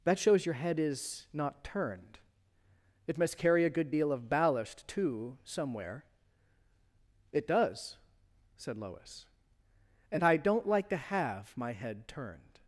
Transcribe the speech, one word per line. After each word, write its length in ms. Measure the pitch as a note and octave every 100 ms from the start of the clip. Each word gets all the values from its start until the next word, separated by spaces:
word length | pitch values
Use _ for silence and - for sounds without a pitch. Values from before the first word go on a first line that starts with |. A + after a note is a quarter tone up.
"That 160 | - F#3+
shows 260 | G#3+ G3
your 100 | E3+
head 240 | C3 E3+ D#3+
is 480 | D#3 C3 - - -
not 300 | D3 C#3+ -
turned. 560 | - G3+ C#3+ F#2 G2 - _ _ _ _ _ - _ _ -
It 100 | D#3
must 200 | E3+ -
carry 280 | E3+ E3+
a 100 | E3+
good 160 | D#3+ D3+
deal 220 | D3+ D3
of 180 | C3 A2+
ballast 580 | D3 E3 B2+ G#2+ - -
too, 520 | - F3+ A2+ A#2 C3
somewhere." 640 | - - C#3+ A2+ F2 A#2 - _ _ _ _ _ _ _ _ _ _ _ _
"It 160 | D3 D3
does," 480 | F#3+ G#3+ F#2+ - - _ _ _ _ _
said 220 | _ - A2
Lois. 500 | G2+ - - - - _ _ _ _ _ _ _ _
"And 120 | G3+
I 140 | E3+ D#3+
don't 320 | G3+ A3 G3
like 200 | G#3 G3
to 160 | F3+ -
have 500 | G3 C#3 G2 G#2 -
my 160 | A#2+
head 340 | G2+ A#2 G#2 -
turned." 500 | - A#2 D#2 - -